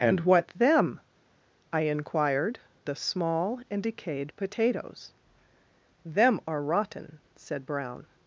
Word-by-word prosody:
"And 190 -2 +4
what 175 0 +6
them?" 275 - +4 0.7
I 160 -1 +1
inquired, 150 - 0 0.3
the 145 - -4
small 180 - -1
and 200 -1 -2
decayed 155 -11 -5
potatoes. 225 +5 -2 0.9
"Them 215 +7 +5
are 150 -2 -2
rotten" 155 -2 -2 0.2
said 135 -2 -8
Brown. 140 -4 -6
165 Hz, 110 wpm, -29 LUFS, 150-205 Hz, 0.9 s, what